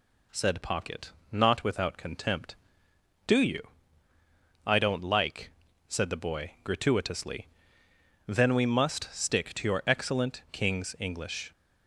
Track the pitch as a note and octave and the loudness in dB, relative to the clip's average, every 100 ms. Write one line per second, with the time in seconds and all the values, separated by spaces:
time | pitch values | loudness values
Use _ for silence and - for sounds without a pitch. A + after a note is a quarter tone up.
0 | _ _ _ - G#2 F2 - E2+ - - | _ _ _ 0 0 0 -4 -6 -4 -12
1 | - - _ G#2 A2+ A#2 G#2+ - - - | -14 -20 _ 4 4 4 0 -2 -4 -4
2 | E2+ D#2 - F2+ - - _ _ _ _ | -10 -6 -2 -2 -4 -20 _ _ _ _
3 | _ _ - A#3+ A#3+ - - _ _ _ | _ _ 2 4 4 -2 -10 _ _ _
4 | _ _ _ _ _ _ - G#2 G#2+ F#2 | _ _ _ _ _ _ 2 4 4 0
5 | F2+ G#2 E2 - - _ _ _ _ - | 2 2 2 -4 -18 _ _ _ _ -2
6 | F#2 F2 E2+ D#2 D#2 - - F2+ C#3+ A2+ | -2 -2 -4 -4 -8 -12 -6 -2 2 2
7 | - F2 - C2 - _ _ _ _ _ | 0 -8 -8 -10 -12 _ _ _ _ _
8 | _ _ - G#2+ B2 B2 A#2+ A#2+ C#3+ - | _ _ -4 4 6 6 4 2 2 -2
9 | - - - G#2+ - - A2 F#2+ - C3 | -10 -6 0 0 -2 -4 -2 0 0 0
10 | - C3 B2 - _ - G2 F#2 F2 - | 0 -2 -2 -4 _ -2 -2 -2 -6 -6
11 | F#2+ E2+ D#2+ - - _ _ _ | -6 -6 -8 -10 -12 _ _ _